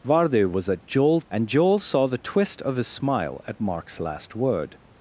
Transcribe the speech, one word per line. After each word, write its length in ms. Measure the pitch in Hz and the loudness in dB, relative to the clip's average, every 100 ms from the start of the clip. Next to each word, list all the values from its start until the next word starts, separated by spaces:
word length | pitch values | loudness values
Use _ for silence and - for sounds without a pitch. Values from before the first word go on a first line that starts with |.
Varde 480 | 123 160 165 120 95 | 2 2 4 4 4
was 160 | 90 95 | 0 0
at 200 | 90 - | -4 0
Joel's; 380 | 135 143 165 - | 2 4 2 0
and 200 | 101 110 | -4 0
Joel 300 | 135 180 202 | 2 4 2
saw 280 | - 143 131 | 0 0 0
the 100 | 123 | -2
twist 440 | - 202 202 - | -2 0 0 -2
of 160 | 139 127 | -4 -2
his 100 | 117 | -4
smile 540 | - 139 127 78 67 - | -2 -2 0 -2 -6 -12
at 120 | 104 | -6
Mark's 400 | 104 85 - - | -4 -4 -8 -8
last 360 | 82 73 - 107 | -6 -8 -12 -4
word. 420 | 131 95 73 - - - | -2 0 -4 -12 -20 -20